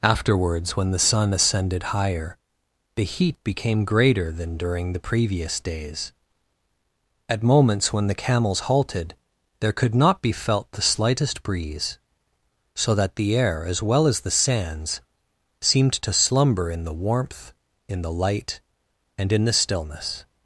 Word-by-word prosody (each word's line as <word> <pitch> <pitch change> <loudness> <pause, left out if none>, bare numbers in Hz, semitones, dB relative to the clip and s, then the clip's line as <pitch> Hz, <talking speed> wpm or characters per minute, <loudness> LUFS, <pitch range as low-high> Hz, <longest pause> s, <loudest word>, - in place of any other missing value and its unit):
Afterwards 90 -6 +1
when 95 -1 -1
the 95 -1 +3
sun 105 -3 +4
ascended 95 0 +1
higher, 90 -5 -3 0.6
the 110 - -1
heat 165 - -1
became 110 0 -1
greater 110 -5 +3
than 85 0 -8
during 90 +1 -4
the 90 -1 -8
previous 100 -8 -1
days. 80 -3 -8 1.2
At 115 -2 -2
moments 120 -6 +5
when 105 -1 0
the 100 - -1
camels 115 -7 0
halted 115 -11 -1 0.5
there 110 - 0
could 120 +1 -1
not 170 +10 +4
be 120 - +1
felt 105 -2 -3
the 100 +2 -10
slightest 120 +6 +1
breeze, 80 -6 -5 0.7
so 110 - +1
that 100 -2 -1
the 105 +1 0
air 85 -12 0
as 90 +4 -3
well 140 +9 +3
as 135 - +1
the 95 - -7
sands 85 - 0 0.6
seemed 135 -1 +4
to 110 - -1
slumber 115 -5 +3
in 85 0 -7
the 80 -2 -8
warmth, 115 - -4 0.3
in 95 -3 -6
the 80 -1 -6
light, 95 +4 -3 0.6
and 95 +1 -2
in 110 0 +3
the 115 - +1
stillness. 80 -7 -1
100 Hz, 150 wpm, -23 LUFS, 85-115 Hz, 1.2 s, moments